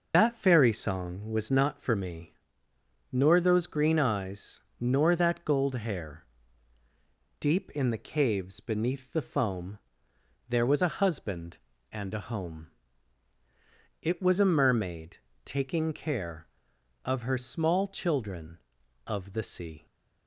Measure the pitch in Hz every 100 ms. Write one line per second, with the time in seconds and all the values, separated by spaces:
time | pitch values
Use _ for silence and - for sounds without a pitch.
0 | _ 170 226 - 190 170 123 104 - 95
1 | 90 92 107 110 - 135 143 - - 104
2 | 92 82 82 _ _ _ _ _ _ _
3 | _ 127 143 175 175 180 170 151 156 160
4 | 127 104 95 98 - - _ _ 120 135
5 | 160 170 175 170 - 139 139 127 110 95
6 | 80 76 _ _ _ _ _ _ _ _
7 | _ _ _ _ 143 180 - 151 127 113
8 | - 156 131 101 92 - - 107 117 135
9 | - 160 127 - 110 92 87 104 _ _
10 | _ _ _ _ - 120 120 143 175 -
11 | 196 160 - 87 85 - _ _ _ 110
12 | 98 104 - 113 90 80 82 _ _ _
13 | _ _ _ _ _ _ _ _ _ _
14 | - 180 180 185 196 160 135 120 92 82
15 | 80 - _ _ - 139 135 165 160 151
16 | 165 123 85 78 - _ _ _ _ _
17 | - 131 117 127 - - 160 180 196 -
18 | 175 143 107 87 80 85 _ _ _ _
19 | - 104 95 104 - - 85 78 _ _
20 | _ _